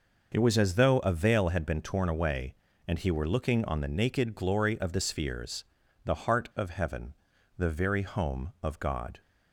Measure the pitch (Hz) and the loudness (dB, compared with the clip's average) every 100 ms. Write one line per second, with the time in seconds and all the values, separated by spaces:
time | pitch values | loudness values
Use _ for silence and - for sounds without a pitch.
0 | _ _ _ - 120 110 101 90 135 127 | _ _ _ 2 4 6 4 6 6 6
1 | 95 82 104 113 87 87 78 78 - 98 | 2 2 4 4 2 0 -2 -4 -2 -2
2 | 90 80 82 67 64 - _ _ - 82 | 0 0 0 -2 -6 -12 _ _ -4 -2
3 | 95 78 76 123 - 117 110 78 71 76 | 0 0 0 0 2 0 0 -2 -2 0
4 | 123 135 117 104 92 104 107 110 92 92 | 0 0 -4 -2 0 2 0 -2 -4 -2
5 | - - 71 62 60 - - _ _ _ | -4 -4 -4 -6 -8 -10 -12 _ _ _
6 | - 82 - 117 - - 95 85 82 60 | -4 -2 0 0 0 -6 -6 -4 -4 -4
7 | 64 - _ _ _ - 87 76 95 101 | -10 -16 _ _ _ -2 -2 0 0 0
8 | 98 104 78 65 78 - 78 76 73 64 | -2 -4 -2 -4 -8 -6 -8 -4 -4 -4
9 | 60 - _ _ _ | -8 -14 _ _ _